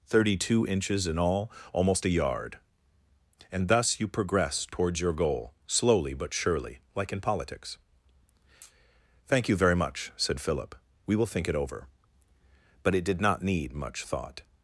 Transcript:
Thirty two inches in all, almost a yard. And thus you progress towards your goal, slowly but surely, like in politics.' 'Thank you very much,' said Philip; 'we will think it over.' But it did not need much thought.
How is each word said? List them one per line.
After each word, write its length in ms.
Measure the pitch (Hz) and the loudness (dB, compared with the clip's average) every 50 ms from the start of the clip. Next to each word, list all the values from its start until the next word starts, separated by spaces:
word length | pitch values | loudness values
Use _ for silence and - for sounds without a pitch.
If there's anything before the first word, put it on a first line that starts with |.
| _ | _
Thirty 320 | - - 110 110 104 98 | 4 4 4 4 4 2
two 280 | 90 - - 117 113 113 | 0 0 2 2 2 2
inches 400 | - 95 98 - - 101 98 92 | 2 -2 -2 -2 -2 -2 -2 0
in 100 | 85 80 | -2 0
all, 340 | 82 87 87 92 101 104 113 - - - - - | 0 2 2 2 0 -2 -4 -10 -18 -16 -4 0
almost 320 | 87 92 95 95 - - | 2 2 4 2 2 0
a 40 | 95 | 0
yard. 500 | 87 85 76 67 62 55 57 58 - - _ _ _ _ _ _ _ _ _ _ _ _ _ _ _ _ - _ | 0 2 0 0 -2 -4 -6 -10 -14 -16 _ _ _ _ _ _ _ _ _ _ _ _ _ _ _ _ -16 _
And 160 | 95 92 95 | -4 -4 2
thus 320 | 90 110 117 117 - - - | 4 4 4 4 0 -2 -2
you 80 | 113 | -4
progress 580 | 101 - 113 101 87 95 98 82 73 - - - | -4 -2 -4 -2 2 2 2 2 0 -4 -8 -8
towards 340 | - - - 90 90 87 80 | -8 -2 0 0 0 0 0
your 140 | 87 87 78 | -2 -2 0
goal, 400 | 78 87 76 69 58 57 57 _ _ _ | 0 0 0 0 -2 -6 -12 _ _ _
slowly 460 | - - - 117 120 113 95 73 67 67 | -2 -2 2 4 4 4 4 2 -2 -6
but 200 | 67 - - - | -6 -8 -6 -6
surely, 460 | - - 95 85 71 60 62 65 - _ _ _ | -2 0 0 0 0 -4 -8 -14 -18 _ _ _
like 160 | 101 101 - | -6 -4 -4
in 100 | - 98 | -6 -4
politics.' 560 | - - 107 85 65 - - - - - - _ _ _ _ _ _ _ _ _ _ _ _ _ _ _ _ _ - - _ _ _ _ _ _ _ _ _ _ _ | -2 -2 -2 -2 -4 -8 -12 -14 -14 -16 -16 _ _ _ _ _ _ _ _ _ _ _ _ _ _ _ _ _ -20 -20 _ _ _ _ _ _ _ _ _ _ _
'Thank 200 | - 139 131 113 | 2 2 2 4
you 80 | - 107 | 2 2
very 200 | 87 95 90 87 | 4 6 6 6
much,' 360 | 87 82 67 - - - - - | 4 2 0 -4 -10 -12 -12 -6
said 240 | - - - 73 69 | -6 -2 -2 -2 -2
Philip; 340 | - 80 76 67 53 - - - _ _ _ _ _ | -2 -2 -2 -2 -4 -8 -16 -20 _ _ _ _ _
'we 100 | - 104 | 0 2
will 100 | 107 117 | 2 2
think 220 | 110 - 92 82 | 0 0 -4 -2
it 80 | 87 78 | 0 -2
over.' 320 | 73 71 69 - - - - _ _ _ _ _ _ _ _ _ _ _ _ _ _ _ _ _ _ | -2 -2 -4 -6 -12 -14 -18 _ _ _ _ _ _ _ _ _ _ _ _ _ _ _ _ _ _
But 140 | _ 98 87 | _ 2 2
it 80 | 92 85 | 2 2
did 180 | 98 95 85 | 0 0 2
not 220 | 104 104 92 - 90 | 2 2 2 2 0
need 300 | 98 95 82 71 62 67 | 0 0 0 -2 -4 -8
much 300 | 73 69 58 - - - | -8 -10 -8 -10 -12 -8
thought. 380 | - - 65 - - - - - _ _ _ | -6 -6 -6 -6 -10 -14 -20 -20 _ _ _